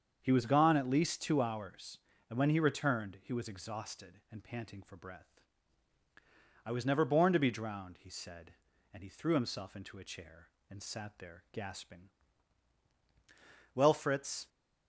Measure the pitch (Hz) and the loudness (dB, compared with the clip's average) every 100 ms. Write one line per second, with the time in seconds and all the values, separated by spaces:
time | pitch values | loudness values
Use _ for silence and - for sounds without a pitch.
0 | _ _ - 131 113 139 160 151 127 139 | _ _ 2 2 6 6 6 6 4 2
1 | 170 - - 151 117 110 95 - - - | 2 -2 0 2 2 -4 -10 -14 -18 -20
2 | _ _ _ 120 143 156 156 - 147 117 | _ _ _ 0 2 4 2 2 0 0
3 | 104 92 - 123 107 95 - 107 104 - | -4 -12 -6 -6 -4 -10 -8 -8 -8 -14
4 | 92 98 _ 110 - 120 - 98 92 90 | -16 -20 _ -16 -10 -10 -10 -14 -16 -16
5 | 92 87 - _ _ _ _ _ _ _ | -14 -14 -18 _ _ _ _ _ _ _
6 | _ - _ _ _ _ - 123 120 139 | _ -20 _ _ _ _ -6 -2 0 2
7 | 147 147 180 175 135 110 110 101 92 87 | 4 6 6 6 2 0 -8 -8 -12 -16
8 | 92 - - 85 85 - _ _ _ 87 | -16 -14 -12 -14 -16 -20 _ _ _ -16
9 | 95 - 156 160 117 - 95 101 92 98 | -16 -4 2 2 2 -6 -10 -12 -14 -14
10 | 92 - 82 82 - _ _ 101 - 113 | -14 -14 -14 -20 -20 _ _ -14 -10 -8
11 | 107 - 87 87 _ - 98 92 - 87 | -10 -12 -16 -16 _ -8 -8 -10 -14 -18
12 | 95 _ _ _ _ _ _ _ _ _ | -20 _ _ _ _ _ _ _ _ _
13 | _ _ _ - - - _ 123 143 147 | _ _ _ -20 -20 -20 _ 4 4 6
14 | 147 139 - - - _ _ _ | 0 -2 -4 -10 -12 _ _ _